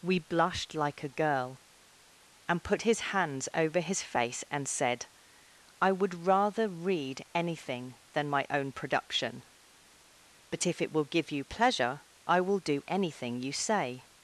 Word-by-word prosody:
We 185 +1 +2
blushed 170 +1 +1
like 150 -1 -2
a 140 -4 -7
girl, 130 -5 0 0.9
and 170 -1 +2
put 205 - +1
his 225 -1 +2
hands 150 -9 +1
over 160 +1 +3
his 180 +2 -1
face 120 0 -1
and 140 -1 -3
said: 120 -1 +1 0.7
"I 185 - +6
would 190 -3 -1
rather 205 +3 +4
read 170 -7 -3
anything 135 -7 -3 0.2
than 145 -1 0
my 140 -1 +2
own 140 -1 0
production; - - -1 1.1
but - - -1
if 175 - 0
it - - -2
will 155 -1 +3
give 160 +1 0
you 140 -2 -2
pleasure 145 - +2 0.3
I 175 +2 +6
will 195 +2 +2
do 145 -5 -1
anything 145 -10 -2
you 135 +2 -4
say." 140 - 0
160 Hz, 150 wpm, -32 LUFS, 135-185 Hz, 1.1 s, I